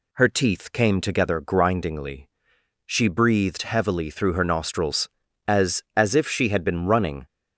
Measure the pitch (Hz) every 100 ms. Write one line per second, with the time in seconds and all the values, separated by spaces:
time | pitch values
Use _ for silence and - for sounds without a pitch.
0 | _ - 123 - 127 87 - - 117 95
1 | 98 92 90 82 69 95 90 90 82 78
2 | 69 69 - _ _ _ _ _ - -
3 | 113 87 117 107 95 - - 113 104 87
4 | 78 - 98 87 87 82 80 - 78 -
5 | - _ _ _ - 104 92 - _ -
6 | 107 135 - - 120 104 85 87 90 113
7 | 90 69 65 _ _